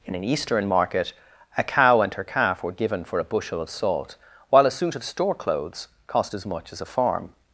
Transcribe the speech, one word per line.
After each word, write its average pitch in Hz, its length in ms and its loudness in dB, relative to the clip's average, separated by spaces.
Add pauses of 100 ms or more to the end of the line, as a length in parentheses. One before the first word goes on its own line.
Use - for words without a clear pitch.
In 95 100 -6
an 90 80 -6
Eastern 113 440 0
market, 90 460 2 (440)
"a 123 60 0
cow 123 380 6
and 98 120 0
her 98 100 -8
calf 104 400 -2
were 87 80 -4
given 101 320 -2
for 87 160 -4
a 82 60 0
bushel 92 380 -4
of 80 80 -8
salt, 82 460 -4 (340)
while 139 160 8
a 123 60 4
suit 170 240 -4
of 123 80 -8
'store 185 320 -2
clothes' 78 520 -4 (200)
cost - 260 0
as 101 120 -8
much 87 260 -8
as - 100 -12
a - 40 -8
farm." 92 480 -2 (200)